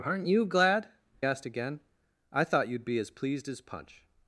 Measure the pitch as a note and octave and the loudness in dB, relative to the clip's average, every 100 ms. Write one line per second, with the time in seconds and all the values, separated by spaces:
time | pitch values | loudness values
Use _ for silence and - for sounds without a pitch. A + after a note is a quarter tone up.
0 | - F#3+ F3 G#3+ G#3+ F3+ F#3 G#3 G#3 _ | -2 -2 2 2 4 4 4 2 -4 _
1 | _ _ C3+ C3 B2+ A#2 B2 D3+ _ _ | _ _ -2 -2 -6 -6 -6 -8 _ _
2 | _ _ _ C#3 D#3+ D3+ A2+ B2 A#2 A#2 | _ _ _ -2 2 2 0 -4 -2 -2
3 | G#2 - C3+ C#3 C3 B2+ - E2+ C#2+ - | -4 -6 -4 -4 -6 -12 -12 -14 -14 -20
4 | _ _ | _ _